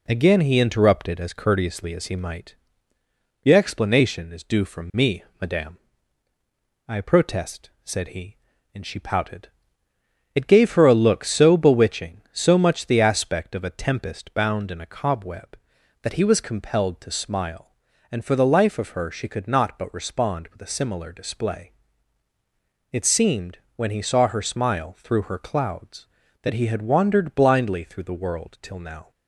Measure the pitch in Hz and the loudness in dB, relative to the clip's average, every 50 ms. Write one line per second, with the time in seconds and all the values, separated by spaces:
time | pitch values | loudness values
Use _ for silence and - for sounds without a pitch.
0 | _ - 120 120 131 180 202 196 160 139 131 123 123 117 - 113 104 104 95 - | _ -4 -2 2 4 4 4 4 4 2 2 2 2 2 2 4 4 4 4 4
1 | - - 87 87 87 87 - - - 107 101 95 90 85 - - - 85 82 82 | -2 -8 -6 -6 -8 -10 -10 -4 0 0 0 0 0 -4 -6 -8 -10 -10 -10 -10
2 | - - 95 92 90 85 80 85 - - _ _ _ _ _ _ _ _ _ _ | -8 -8 -8 -6 -6 -8 -10 -10 -14 -20 _ _ _ _ _ _ _ _ _ _
3 | _ _ _ _ _ _ _ _ _ 131 156 202 196 - - - 113 101 113 135 | _ _ _ _ _ _ _ _ _ 6 6 6 4 2 -4 -2 0 2 4 4
4 | 135 110 - - 85 82 85 82 - _ 113 104 98 - - - 85 87 - 113 | 2 2 -2 -10 -12 -14 -16 -18 -6 _ 0 0 0 -2 -6 -14 -12 -6 -2 0
5 | 135 127 90 - - _ _ _ 95 87 90 82 78 82 90 _ _ _ _ _ | 0 0 0 -4 -12 _ _ _ -6 -6 -4 -6 -6 -8 -16 _ _ _ _ _
6 | _ _ _ _ _ _ _ _ _ _ _ _ _ _ _ _ _ - 113 104 | _ _ _ _ _ _ _ _ _ _ _ _ _ _ _ _ _ -8 -8 -8
7 | 95 - - 180 156 - - 92 76 - - - _ _ _ _ _ - - 95 | 0 2 2 2 2 2 -4 -6 -6 -8 -14 -18 _ _ _ _ _ -8 -6 -6
8 | 90 - - 92 87 101 _ _ _ _ _ _ _ _ _ 101 95 - - 101 | -6 -6 -10 -14 -14 -14 _ _ _ _ _ _ _ _ _ -14 -14 -10 -12 -10
9 | _ - 104 92 - - - - - _ _ _ _ _ _ _ _ _ _ _ | _ -4 -4 -4 -4 -4 -12 -20 -20 _ _ _ _ _ _ _ _ _ _ _
10 | _ _ _ _ _ _ _ 139 - - 196 214 233 - - 170 165 135 120 113 | _ _ _ _ _ _ _ -6 4 6 6 6 6 4 4 6 6 8 8 6
11 | 110 113 95 - - - - - 151 160 175 170 151 147 127 117 113 101 - - | 6 4 2 2 -4 -8 2 6 6 6 6 6 6 4 6 6 4 2 2 -8
12 | - 87 - - _ _ _ - - - 175 180 180 175 165 - - - 127 113 | -14 -14 -16 -20 _ _ _ 0 4 4 4 6 4 2 0 -2 -2 0 2 4
13 | 110 107 104 - - _ 90 82 - _ - 95 92 - - - - 139 135 123 | 4 4 2 0 -4 _ -6 -8 -6 _ -10 -8 -8 -8 -10 -6 -4 -4 -4 -4
14 | - - 80 - - - _ - 107 107 107 107 101 98 90 82 87 _ - - | -6 -10 -12 -12 -18 -8 _ -2 -2 -2 -2 -4 -6 -8 -10 -12 -14 _ -14 -4
15 | - 143 139 110 101 92 87 92 - _ - _ _ _ _ _ _ _ _ _ | -2 -2 -2 -2 -6 -12 -12 -12 -14 _ -20 _ _ _ _ _ _ _ _ _
16 | _ 113 - - 190 208 220 202 - - 113 101 - - - 107 98 95 87 _ | _ -6 -2 0 2 2 2 0 0 -6 -8 -8 -6 -4 -2 -2 -2 -2 -4 _
17 | - 92 - - - - 104 95 90 82 82 - - _ _ _ _ _ _ _ | -12 -10 -10 -10 -8 -6 -4 -4 -4 -6 -8 -12 -20 _ _ _ _ _ _ _
18 | _ _ 123 117 - - 139 127 131 131 147 180 214 208 - - 104 - - 92 | _ _ -10 -10 -4 -2 2 2 4 4 4 4 4 2 0 -4 -10 -8 -6 -8
19 | 85 85 - - - 107 - 110 95 113 127 135 117 104 - - - - - 87 | -8 -6 -8 -10 -12 -8 -8 -8 -6 -2 0 0 0 0 -4 -10 -12 -10 -10 -12
20 | - - _ - 120 107 90 82 82 - _ - - - - - 143 123 98 87 | -12 -8 _ -2 -2 -2 -2 -6 -10 -16 _ -20 -14 -12 -6 -6 -4 -4 -4 -8
21 | 82 82 87 - - - - _ 117 104 85 87 92 _ _ _ _ _ _ _ | -10 -14 -16 -14 -14 -14 -10 _ -6 -6 -6 -8 -16 _ _ _ _ _ _ _
22 | _ _ _ _ _ _ _ _ _ _ _ _ _ _ _ _ _ _ - 120 | _ _ _ _ _ _ _ _ _ _ _ _ _ _ _ _ _ _ -8 -4
23 | - - - - 226 208 143 101 87 90 87 _ _ _ _ - 117 104 104 104 | -2 0 0 2 2 0 0 -2 -6 -10 -14 _ _ _ _ -6 -6 -4 -4 -6
24 | 95 - - 127 123 113 117 107 95 - - 120 120 123 104 85 80 82 98 _ | -6 0 2 4 4 4 0 -6 -6 -6 -4 -2 -2 -2 -2 -4 -8 -12 -16 _
25 | _ - 120 110 95 - 95 87 - - - 147 135 104 85 85 - _ - - | _ -2 -2 -2 0 -4 -8 -10 -10 -6 -4 -4 -4 -4 -6 -10 -14 _ -20 -20
26 | _ _ _ _ _ _ _ _ _ 120 110 113 120 110 113 107 104 110 135 165 | _ _ _ _ _ _ _ _ _ -6 -2 -2 -2 -2 -2 -4 -2 0 2 2
27 | 196 208 196 202 180 147 _ - 139 131 131 131 123 104 92 87 82 _ - - | 2 2 2 0 0 0 _ 4 4 4 4 4 2 -2 -4 -6 -6 _ -12 -12
28 | 87 - 90 85 92 90 85 82 85 - - _ - - 98 90 85 80 80 78 | -8 -8 -8 -6 -6 -6 -6 -6 -10 -14 -20 _ -16 -16 -14 -14 -12 -14 -16 -16
29 | - _ _ _ _ | -18 _ _ _ _